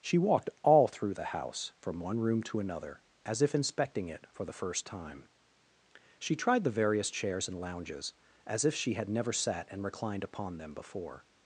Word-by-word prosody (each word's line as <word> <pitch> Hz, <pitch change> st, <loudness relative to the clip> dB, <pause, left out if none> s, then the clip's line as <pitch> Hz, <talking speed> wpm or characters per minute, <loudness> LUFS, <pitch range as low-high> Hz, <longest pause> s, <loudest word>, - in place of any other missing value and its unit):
She 175 Hz, -, +3 dB
walked 190 Hz, +4 st, +4 dB
all 150 Hz, 0 st, +10 dB
through 100 Hz, -2 st, -4 dB
the -, -, -7 dB
house, -, -, -4 dB
from 85 Hz, -, -6 dB
one 95 Hz, +7 st, -3 dB
room 115 Hz, 0 st, +2 dB
to 110 Hz, -, -3 dB
another, 95 Hz, -5 st, -6 dB, 0.2 s
as 110 Hz, +5 st, -2 dB
if 145 Hz, 0 st, +5 dB
inspecting 140 Hz, -, 0 dB
it 80 Hz, -, -12 dB
for -, -, -7 dB
the -, -, -9 dB
first -, -, -3 dB
time. -, -, -12 dB, 0.9 s
She 160 Hz, -, 0 dB
tried 245 Hz, +7 st, +4 dB
the -, -, +3 dB
various 105 Hz, -2 st, +2 dB
chairs 95 Hz, -1 st, -1 dB
and 90 Hz, -1 st, -8 dB
lounges, 90 Hz, -1 st, -7 dB, 0.3 s
as 110 Hz, +6 st, 0 dB
if 155 Hz, -, +5 dB
she 120 Hz, -7 st, 0 dB
had 110 Hz, -3 st, -3 dB
never 120 Hz, +3 st, 0 dB
sat -, -, 0 dB
and 100 Hz, +1 st, -8 dB
reclined 100 Hz, 0 st, -4 dB
upon 100 Hz, -3 st, -7 dB
them 80 Hz, -1 st, -12 dB
before. -, -, -11 dB
105 Hz, 195 wpm, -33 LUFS, 95-135 Hz, 0.9 s, all